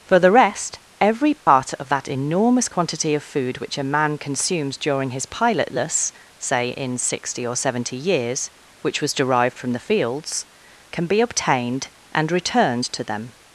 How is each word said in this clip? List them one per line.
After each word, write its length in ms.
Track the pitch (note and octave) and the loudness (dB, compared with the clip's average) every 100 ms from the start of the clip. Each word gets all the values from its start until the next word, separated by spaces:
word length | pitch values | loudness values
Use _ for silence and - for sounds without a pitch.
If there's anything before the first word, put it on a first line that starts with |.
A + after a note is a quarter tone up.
For 160 | - F#3 | 4 6
the 120 | F#3 | 8
rest, 480 | A3+ G3+ G#3 - - - - | 8 6 2 -12 -12 -20 2
every 340 | G3+ A3+ D4 | 2 4 2
part 400 | C#4+ D#3+ C3+ - | 2 4 4 4
of 140 | - C3+ | -10 -2
that 180 | C#3 - | -2 -2
enormous 640 | C3 C#3+ F3 A#3 B3 - | -2 0 2 4 2 0
quantity 480 | - E3 D#3+ D#3+ | -2 -2 -2 0
of 80 | D3 | -2
food 360 | - D3 B2+ B2 | -2 -2 -2 -4
which 180 | A#2 - | -8 -6
a 60 | |
man 340 | C3+ D3 D3+ D3+ | 0 2 2 -2
consumes 600 | C#3 C3+ - F3+ C#3 - | -6 -4 -2 -2 -4 -4
during 340 | D3+ C#3 C3+ | -2 0 -2
his 140 | C3 | -4
pilotless( 840 | - - A#3 F3+ - B2+ D#3 - - - - - | -8 -2 0 0 -2 -2 -4 -4 -4 -8 -20 -12
say 320 | - B2+ B2 | -2 -2 -2
in 260 | - C3 B2 | -4 -6 -4
sixty 480 | - - - - | -4 -4 -8 -6
or 120 | A#2+ A#2+ | -6 -2
seventy 400 | C3+ B2 A#2+ B2+ | -2 -2 -4 -4
years), 520 | E3 D#3+ A#2 C3 - - - - | 0 0 0 -4 -8 -12 -20 -6
which 200 | - - | -4 -2
was 120 | D3 | -4
derived 440 | - B2+ B2 B2 - | 0 2 4 2 0
from 160 | B2 | -6
the 120 | A#2+ | -6
fields, 600 | - G#3+ A#2+ C3+ - - - - - - - | -2 0 0 -4 -6 -8 -10 -20 -20 -20 -10
can 140 | - E3+ | -6 0
be 140 | G#3 | 2
obtained 680 | A#3+ - - C3 A#2+ C3 - - - | 2 0 0 0 0 -4 -6 -16 -6
and 180 | - D#3 | -2 0
returned 540 | F3+ - B3 F#3 B2 | 0 0 2 2 0
to 240 | B2 - | -4 -6
them. 300 | A#2 G#2+ A#2+ - - | -6 -8 -8 -18 -20